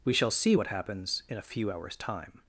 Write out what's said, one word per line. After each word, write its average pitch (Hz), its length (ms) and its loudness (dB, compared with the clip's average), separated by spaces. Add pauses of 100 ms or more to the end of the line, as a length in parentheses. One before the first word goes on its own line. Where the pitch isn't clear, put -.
We 127 100 4
shall 120 180 4
see 220 240 4
what 131 160 4
happens 95 600 -4
in 117 80 -6
a 98 60 -8
few 107 280 -2
hours' 87 280 -6
time. - 540 -8